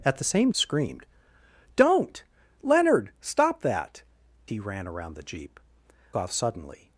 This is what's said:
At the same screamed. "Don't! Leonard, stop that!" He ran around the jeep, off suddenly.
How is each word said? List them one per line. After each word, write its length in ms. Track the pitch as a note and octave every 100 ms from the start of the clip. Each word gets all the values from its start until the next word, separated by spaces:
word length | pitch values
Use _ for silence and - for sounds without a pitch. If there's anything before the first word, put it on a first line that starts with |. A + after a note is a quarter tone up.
At 120 | C#3+ C3
the 60 |
same 280 | - F#3+ B3+
screamed. 540 | - - D3 A2+ C2 - _ _ _ _ _ _
"Don't! 480 | - C#4 F#4 - - _ _ _ _
Leonard, 500 | C4 D#4 E4+ G3 G2+ _
stop 400 | - - D4+ D#4+
that!" 420 | C#3+ F#2 C#2 - _ _ _ _
He 140 | - A2
ran 280 | G2+ G2 F2
around 280 | E2+ E2+
the 80 | D#2
jeep, 360 | - E2 D2 - _ _ _ _ _
off 160 | G#2+ F2+
suddenly. 560 | - A#2 F#2+ C#2+ - _